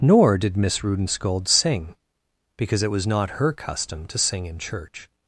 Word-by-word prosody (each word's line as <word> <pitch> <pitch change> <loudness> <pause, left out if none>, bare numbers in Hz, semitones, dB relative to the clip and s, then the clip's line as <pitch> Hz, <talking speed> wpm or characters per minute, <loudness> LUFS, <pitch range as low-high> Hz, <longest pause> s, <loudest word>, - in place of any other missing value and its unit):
Nor 190 - +7
did 100 -1 -2
Miss 100 -3 +1
Rudensköld 95 -2 -3
sing, 95 - +4 0.6
because 110 - -1
it 105 -1 -1
was 100 -2 -2
not 105 -3 -1
her 150 +9 0
custom 80 - -7
to - - -10
sing 95 -2 +1
in 85 -1 -12
church. 85 - -11
100 Hz, 170 wpm, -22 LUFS, 90-105 Hz, 0.6 s, Nor